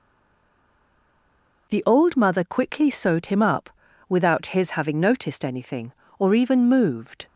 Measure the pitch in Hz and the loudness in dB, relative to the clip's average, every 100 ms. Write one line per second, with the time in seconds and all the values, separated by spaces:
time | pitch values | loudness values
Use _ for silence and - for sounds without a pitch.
0 | _ _ _ _ _ _ _ _ _ _ | _ _ _ _ _ _ _ _ _ _
1 | _ _ _ _ _ _ _ 208 - 247 | _ _ _ _ _ _ _ -2 2 4
2 | 349 285 202 180 170 - 254 - 302 - | 4 2 2 0 -2 -4 -4 0 -2 0
3 | 196 165 - 202 214 143 - _ _ _ | -2 -2 -2 0 0 -2 -8 _ _ _
4 | _ 180 175 160 - 185 180 - 151 151 | _ 0 2 0 -2 -4 -2 -4 -4 0
5 | 185 254 - - 139 127 - 131 117 _ | 0 0 -4 -8 -8 -8 -10 -12 -12 _
6 | _ _ 190 220 247 262 240 262 202 117 | _ _ 0 2 2 2 4 4 2 -2
7 | 120 - - | -12 -20 -20